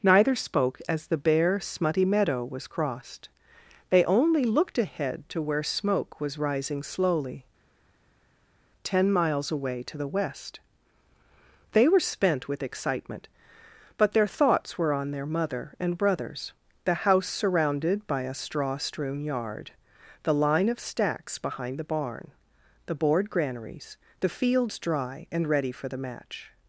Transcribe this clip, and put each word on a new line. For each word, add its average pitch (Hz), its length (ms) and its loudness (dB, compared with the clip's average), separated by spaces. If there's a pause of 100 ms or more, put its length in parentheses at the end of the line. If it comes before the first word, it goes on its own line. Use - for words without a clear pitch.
Neither 208 320 6
spoke - 440 0 (100)
as 160 180 -2
the 160 100 0
bare, 165 420 2
smutty 175 460 0
meadow 185 380 0
was 131 240 -8
crossed. - 640 -6 (640)
They 185 140 8
only 285 380 4
looked 240 340 0
ahead 147 520 -4
to 165 120 -4
where 151 220 -2
smoke - 560 -4
was 147 200 -6
rising 143 420 -2
slowly, 143 640 -2 (1400)
ten 190 280 2
miles 156 400 0
away 131 320 -4
to - 140 -12
the 143 100 -4
west. 165 520 -6 (1120)
They 226 160 6
were 359 120 6
spent - 480 0
with 139 140 -4
excitement, - 640 -6 (720)
but 214 160 2
their 214 140 4
thoughts - 500 0
were 156 160 2
on 139 180 -4
their 143 140 -6
mother 151 520 -4
and 175 200 -2
brothers, 160 560 -2 (320)
the 175 80 2
house 190 340 2
surrounded 165 800 0
by 135 140 0
a 131 120 -6
straw 139 440 -4
strewn 143 440 -6
yard, 120 500 -6 (500)
the 156 120 2
line 151 340 4
of 240 120 -2
stacks - 580 -2
behind 135 400 -6
the 156 60 -8
barn, 147 480 -4 (540)
the 165 80 -2
board 160 360 2
granaries, 127 680 -4 (220)
the 180 100 2
fields 247 480 0
dry 139 520 -2
and 170 180 0
ready 139 240 2
for - 180 -8
the 135 80 -6
match. - 520 -10 (200)